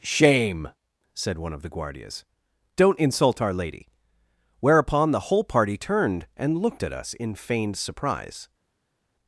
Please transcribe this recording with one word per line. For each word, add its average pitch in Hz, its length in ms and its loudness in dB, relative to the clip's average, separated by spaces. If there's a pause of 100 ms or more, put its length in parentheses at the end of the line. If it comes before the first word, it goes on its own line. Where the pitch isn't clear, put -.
Shame!" 110 680 2 (440)
said 90 240 -6
one 82 160 -6
of 71 80 -10
the 82 80 -10
Guardias. 69 560 -10 (500)
Don't 190 240 4
insult 135 420 2
our 104 100 0
Lady!" 90 360 -6 (720)
Whereupon 151 500 4
the 113 160 0
whole 202 160 2
party 104 340 2
turned 135 600 -2
and 156 220 -2
looked 220 260 -2
at 76 80 -6
us - 220 -10
in 110 200 -6
feigned 107 420 -4
surprise. 80 720 -8 (800)